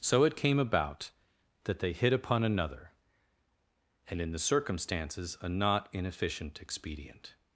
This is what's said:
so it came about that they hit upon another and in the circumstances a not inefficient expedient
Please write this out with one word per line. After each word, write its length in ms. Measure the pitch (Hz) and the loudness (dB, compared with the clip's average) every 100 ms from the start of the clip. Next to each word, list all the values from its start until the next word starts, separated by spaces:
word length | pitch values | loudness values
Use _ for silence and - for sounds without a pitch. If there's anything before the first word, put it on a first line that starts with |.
so 220 | - 127 | 4 6
it 120 | 151 | 4
came 220 | - 143 143 | 4 2 2
about 540 | 123 90 73 73 - _ _ _ _ _ | 4 2 0 -6 -14 _ _ _ _ _
that 140 | - 95 | -4 -2
they 140 | 92 | -2
hit 180 | 87 120 | 2 2
upon 320 | 127 - 117 | 2 2 2
another 480 | 113 101 78 69 - _ _ _ _ _ _ _ _ _ _ _ - | 2 2 0 -6 -16 _ _ _ _ _ _ _ _ _ _ _ -6
and 120 | 87 | -4
in 120 | 82 | -2
the 80 | 82 | -2
circumstances 1000 | - 143 143 87 - 87 76 - 87 - | 2 2 2 -4 -2 -4 -4 -6 -8 -6
a 60 | 90 | -4
not 400 | 92 101 101 - | 2 2 2 0
inefficient 680 | 98 92 - 87 - 76 - | -6 -6 -2 -4 -2 -10 -10
expedient 760 | - - 80 73 69 - - - _ | -10 -10 -8 -10 -12 -18 -20 -20 _